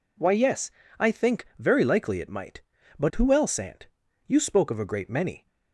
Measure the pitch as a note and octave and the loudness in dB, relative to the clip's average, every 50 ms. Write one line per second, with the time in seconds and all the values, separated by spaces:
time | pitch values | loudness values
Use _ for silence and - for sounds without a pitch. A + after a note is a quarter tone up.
0 | _ _ _ _ D3+ F3+ G3+ G#3+ B3 C4+ - - - - _ _ _ _ - - | _ _ _ _ 0 0 2 2 2 0 0 -4 -8 -12 _ _ _ _ -6 -2
1 | - A3+ - - - A#3+ A#3+ - - - _ - A2 D#3+ B3 D4 F3 A#2+ D#3+ A3 | -2 -2 0 0 0 -2 -2 -2 -8 -18 _ -4 0 2 2 4 4 2 2 0
2 | - - G2 F2+ D#2 - G2 G2+ F2+ - _ - _ _ _ _ _ _ - - | 0 -2 -6 -6 -6 -8 -10 -12 -12 -12 _ -20 _ _ _ _ _ _ -6 -4
3 | C#3 D#3 - - - C4+ C4+ D4+ D4 - - - F#2+ F2+ - _ - _ _ _ | -4 -2 0 2 2 4 4 2 2 0 -4 -6 -8 -10 -12 _ -20 _ _ _
4 | _ _ _ _ _ - B3 D4+ - - - G3 D#3+ - A#2 G#2+ G#2+ F2+ G#2 G#2 | _ _ _ _ _ 0 0 0 0 4 2 2 2 2 -2 -6 -4 -4 -6 -6
5 | F#2 - A2+ C#3 F#3 C#3+ D#2 - _ _ _ _ _ _ | -6 -4 -4 -2 -2 -4 -6 -10 _ _ _ _ _ _